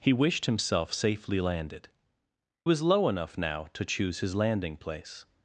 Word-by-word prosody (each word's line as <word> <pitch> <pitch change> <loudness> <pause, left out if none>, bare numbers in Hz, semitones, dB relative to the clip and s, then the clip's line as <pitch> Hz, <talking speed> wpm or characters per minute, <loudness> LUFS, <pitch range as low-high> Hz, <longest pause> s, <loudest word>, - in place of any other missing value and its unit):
He 135 - +6
wished 145 +7 +3
himself 105 -8 +1
safely 105 -2 0
landed. 85 -4 -4 0.7
Was 165 -2 +3
low 190 +2 +5
enough 85 -2 -4
now 80 -2 -3
to - - -5
choose 90 -4 -2
his 95 -1 -3
landing 100 -7 0
place. - - -10
100 Hz, 155 wpm, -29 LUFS, 85-130 Hz, 0.7 s, He